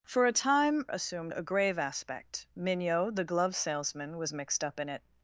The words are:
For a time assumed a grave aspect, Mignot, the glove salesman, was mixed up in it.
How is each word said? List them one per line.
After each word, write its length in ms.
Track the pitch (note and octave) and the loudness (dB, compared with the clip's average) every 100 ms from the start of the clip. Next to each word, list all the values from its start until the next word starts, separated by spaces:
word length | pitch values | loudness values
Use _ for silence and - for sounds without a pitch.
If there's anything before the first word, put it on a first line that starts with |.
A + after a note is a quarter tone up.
For 220 | - B3+ | -2 2
a 80 | B3 | 4
time 540 | A#3+ C4+ C#4+ D4 D4+ - | 4 4 4 4 2 -2
assumed 460 | F#3 - F3 E3 | -6 -4 -6 -4
a 120 | - | -6
grave 340 | D#3+ F#3+ G3 E3+ | 0 2 2 2
aspect, 680 | C#3 - - C3 - - - | -2 -4 -8 -10 -10 -12 -12
Mignot, 600 | - F3+ F3+ F3 E3+ G3+ | -4 0 0 2 2 2
the 100 | G3+ | 0
glove 300 | E3+ F3 F#3 | 0 2 2
salesman, 640 | F3+ E3+ D3 C#3+ D3 D3 E3 | 0 -2 -2 -4 -6 -8 -4
was 160 | D#3 | -4
mixed 300 | D3+ C#3 - | -4 -4 -2
up 160 | D3+ D3 | -2 -4
in 100 | C#3+ | -6
it. 140 | C#3 _ _ | -8 _ _